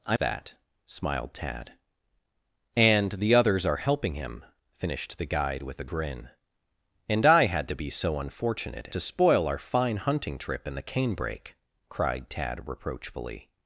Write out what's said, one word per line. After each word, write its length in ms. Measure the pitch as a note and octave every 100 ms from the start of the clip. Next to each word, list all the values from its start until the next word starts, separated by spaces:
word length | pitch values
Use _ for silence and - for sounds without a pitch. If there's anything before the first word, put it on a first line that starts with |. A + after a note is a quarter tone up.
"I 120 | - A2+
that," 380 | C3 - - - _ _ -
smiled 480 | - D2+ C#2 A#1+
Tad. 380 | - C#2+ A#1 - - _ _ _ _ _ _ _ _ _
"And 360 | - A2+ G#2+ G2+
the 220 | F#2 G#2+
others 320 | A#2+ A2+ F#2+ F2
are 100 | D2
helping 380 | C#3 C#3+ F#2+
him," 280 | C#2+ B1+ A#1+ - _ _
finished 460 | _ F2 C2+ - -
the 80 | D#2
guide 340 | D2+ C#2+ C2+
with 180 | C2+ C2
a 40 |
grin. 460 | B1+ D#2+ D#2 B1 B1 _ _ _ _ _ _ _ -
"And 180 | G#2+
I 200 | C#3 E3
had 220 | A2+ F2 D2+
to 80 |
be 140 | D2 D2
so 300 | - F2+ D2
unfortunate 720 | C#2+ - A#2 A2+ - A2+ -
to 100 | -
spoil 480 | - - F3+ A#2+ D#2
our 100 | C#2+
fine 400 | - B2 B2 G#2
hunting 400 | - D3 - C#2
trip 280 | - C3 -
in 100 | C#2
the 60 |
canebrake," 760 | - C3 B2+ G2 A#1+ - - _ _ _ _
cried 420 | - D2 C2 B1+
Tad 380 | - C2 A#1 A#1+
reproachfully. 840 | C2 D#2+ B1+ - B1+ A#1 A1 _ _